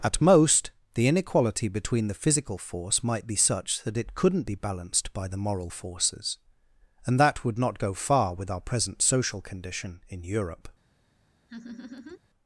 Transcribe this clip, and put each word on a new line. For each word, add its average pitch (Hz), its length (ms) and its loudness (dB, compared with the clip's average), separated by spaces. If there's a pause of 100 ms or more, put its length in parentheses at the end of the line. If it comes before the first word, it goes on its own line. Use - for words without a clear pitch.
At - 160 0
most, 160 520 8 (240)
the 117 120 4
inequality 139 600 2
between 107 400 0
the 104 60 -4
physical 110 440 0
force 90 460 -4
might 117 240 -2
be 110 80 -4
such - 480 0
that 110 140 -4
it - 180 -6
couldn't 180 320 2
be 104 100 -4
balanced 90 580 -6
by 95 140 -6
the 92 100 -6
moral 98 340 -2
forces, - 680 -6 (680)
and 127 140 2
that 147 240 4
would 113 140 -2
not 120 220 -2
go 101 140 0
far 101 420 2
with 95 160 -6
our 90 100 -4
present 110 400 -4
social 120 400 0
condition 92 680 -10
in 87 160 -12
Europe. 92 460 -4 (1800)